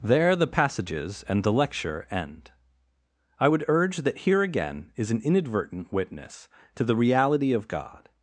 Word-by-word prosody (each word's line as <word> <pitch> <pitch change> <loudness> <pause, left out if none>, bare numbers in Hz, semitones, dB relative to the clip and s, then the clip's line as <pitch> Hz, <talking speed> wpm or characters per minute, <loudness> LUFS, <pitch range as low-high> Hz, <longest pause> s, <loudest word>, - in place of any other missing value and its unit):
There 160 - +5
the 165 -3 +2
passages 95 - -2
and 100 +1 0
the 105 - +2
lecture 140 +4 -1
end. 80 -6 -7 0.9
I 135 - +5
would 150 +1 +3
urge 175 +4 +2
that 150 -4 -2
here 195 +1 +3
again 75 - -3
is 115 -2 -4
an 115 -1 0
inadvertent 120 - -1
witness 95 -2 -7 0.3
to - - -1
the 120 0 +1
reality 130 +3 +3
of 110 -2 -2
God. - - -9
125 Hz, 160 wpm, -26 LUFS, 100-155 Hz, 0.9 s, There